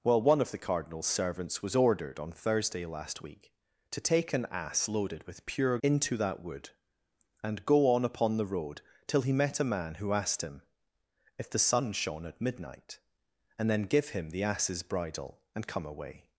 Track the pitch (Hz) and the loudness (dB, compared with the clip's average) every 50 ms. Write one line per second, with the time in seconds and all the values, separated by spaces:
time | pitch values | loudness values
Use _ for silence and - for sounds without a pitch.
0 | _ 120 120 113 110 143 151 147 123 - - 98 - - 92 85 76 80 82 80 | _ 4 4 6 6 6 6 6 4 0 -2 -8 -2 -2 -2 -2 -2 -6 -8 -4
1 | 78 - - - 95 90 85 90 90 85 - - - 98 98 131 127 120 107 80 | -2 0 0 2 0 0 0 -4 -4 -6 -4 -6 -4 0 4 6 6 6 4 2
2 | 82 69 67 - 76 82 85 - - 113 110 110 107 - - 90 87 82 82 76 | -2 -8 -6 -8 -8 -8 -8 -2 0 2 2 2 0 -2 -4 -4 -6 -6 -6 -8
3 | 76 - - - - 76 78 - - _ _ _ _ _ _ _ _ _ - - | -8 -8 -10 -10 -10 -14 -14 -16 -20 _ _ _ _ _ _ _ _ _ -8 -6
4 | - - 165 170 165 - - 127 117 - - 90 82 76 - - - - 107 107 | 0 2 2 2 2 2 -2 -2 -2 -2 -6 -6 -6 -2 -2 -2 -2 0 0 -2
5 | 101 92 85 78 - - 85 - _ - - - 135 127 123 117 135 143 147 147 | -2 -2 -4 -8 -10 -12 -14 -12 _ -8 -2 0 2 2 2 4 4 4 4 4
6 | - - 123 107 107 95 - - 85 87 71 67 - - _ _ _ _ _ _ | 2 0 0 0 0 0 0 -4 -8 -8 -8 -10 -12 -16 _ _ _ _ _ _
7 | _ _ _ _ _ _ _ _ - 110 107 98 - - 147 147 143 127 120 123 | _ _ _ _ _ _ _ _ -4 -4 -4 -4 2 4 6 6 6 6 4 4
8 | 123 117 - - 117 110 110 110 107 92 98 90 78 73 76 - _ _ _ _ | 2 0 0 2 2 2 2 0 0 0 -2 -4 -4 -4 -8 -12 _ _ _ _
9 | _ - - 139 120 135 135 135 143 143 135 - 147 127 107 92 85 80 80 87 | _ 0 0 2 2 2 2 2 2 0 2 0 0 0 0 0 -2 -4 -6 -4
10 | 104 101 101 104 98 - - - - 76 71 69 _ _ _ _ _ _ _ _ | -2 0 0 2 0 0 -4 -4 -6 -10 -10 -14 _ _ _ _ _ _ _ _
11 | _ _ _ _ _ _ _ - - - - 110 - - - 123 139 113 101 - | _ _ _ _ _ _ _ -10 -8 -4 0 0 2 4 4 2 2 0 -4 -4
12 | - - 78 78 82 82 - _ 113 127 117 - 82 67 67 67 _ - - - | -4 -4 -4 -6 -8 -10 -6 _ -2 -2 -2 -4 -12 -12 -12 -16 _ -20 -20 -20
13 | _ _ _ _ _ _ _ _ _ _ _ - 110 110 107 107 104 98 - 147 | _ _ _ _ _ _ _ _ _ _ _ -2 2 2 2 2 2 4 4 4
14 | 143 - - 98 82 78 80 92 101 104 101 - - - 92 85 85 _ 98 90 | 4 2 -4 -6 -4 -4 -2 0 0 0 0 0 -2 -2 -4 -6 -4 _ -2 -2
15 | 87 82 80 - 69 - - _ _ _ _ 107 107 - - 95 80 76 73 78 | -2 -4 -6 -8 -10 -10 -12 _ _ _ _ -8 -8 -4 -6 -6 -6 -6 -8 -8
16 | 76 67 71 73 _ _ _ | -10 -10 -12 -16 _ _ _